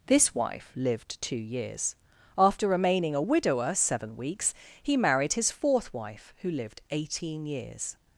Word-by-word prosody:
This 275 +3 +7
wife - - -4
lived 125 -3 -3
two 130 - -3
years. 120 +2 -4 0.4
After 195 +2 +5
remaining 180 -4 +2
a 140 - +1
widower 170 - +1
seven 110 - +1
weeks, 145 - -1 0.3
he 285 -1 +1
married 140 - +3
his 230 -1 +3
fourth 270 -6 0
wife, 110 -3 -11
who 180 - -4
lived 120 -8 -7
eighteen 155 +1 -5
years. 140 -5 -7
150 Hz, 145 wpm, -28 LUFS, 125-190 Hz, 0.4 s, This